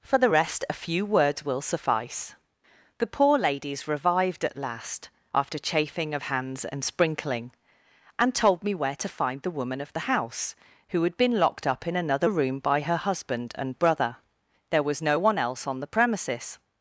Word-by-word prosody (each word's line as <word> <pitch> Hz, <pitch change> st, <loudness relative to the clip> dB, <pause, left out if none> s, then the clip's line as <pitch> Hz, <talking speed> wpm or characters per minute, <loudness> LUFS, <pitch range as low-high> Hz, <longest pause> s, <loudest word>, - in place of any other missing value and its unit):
"For 270 Hz, -, +3 dB
the 255 Hz, -2 st, +5 dB
rest 155 Hz, +1 st, +3 dB
a -, -, -4 dB
few 175 Hz, +3 st, -1 dB
words 150 Hz, -8 st, +3 dB
will 135 Hz, -2 st, -2 dB
suffice. 145 Hz, -, -2 dB, 0.7 s
The 235 Hz, -, +2 dB
poor 285 Hz, +2 st, +5 dB
ladies 140 Hz, -, -1 dB
revived 175 Hz, +4 st, +1 dB
at -, -, -4 dB
last, 135 Hz, -5 st, -7 dB, 0.2 s
after 140 Hz, +2 st, +1 dB
chafing 155 Hz, +1 st, -1 dB
of 145 Hz, -, -3 dB
hands 130 Hz, -1 st, -3 dB
and 140 Hz, -1 st, -5 dB
sprinkling, 150 Hz, -8 st, 0 dB, 0.6 s
and 245 Hz, +2 st, +4 dB
told 200 Hz, -7 st, +4 dB
me 205 Hz, -1 st, -1 dB
where 140 Hz, -3 st, -2 dB
to -, -, -4 dB
find 130 Hz, +2 st, -3 dB
the 180 Hz, -4 st, -4 dB
woman 130 Hz, 0 st, -4 dB
of 145 Hz, -, -9 dB
the 160 Hz, -, -5 dB
house, 260 Hz, 0 st, -1 dB, 0.4 s
who 175 Hz, -3 st, +1 dB
had 175 Hz, +1 st, 0 dB
been 245 Hz, -4 st, +3 dB
locked 160 Hz, -2 st, +2 dB
up 130 Hz, +4 st, -1 dB
in 170 Hz, -, -1 dB
another 155 Hz, -1 st, +2 dB
room 135 Hz, -8 st, 0 dB
by 140 Hz, +2 st, +2 dB
her 170 Hz, +3 st, 0 dB
husband 130 Hz, -, -3 dB
and 130 Hz, -2 st, -5 dB
brother. 160 Hz, -8 st, +3 dB, 0.5 s
There 155 Hz, -2 st, +3 dB
was 145 Hz, +1 st, -2 dB
no 150 Hz, -1 st, +3 dB
one 215 Hz, +2 st, +3 dB
else 125 Hz, +3 st, -2 dB
on 135 Hz, -1 st, -3 dB
the 145 Hz, -, -7 dB
premises. 220 Hz, -, 0 dB
150 Hz, 185 wpm, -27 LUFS, 135-180 Hz, 0.7 s, the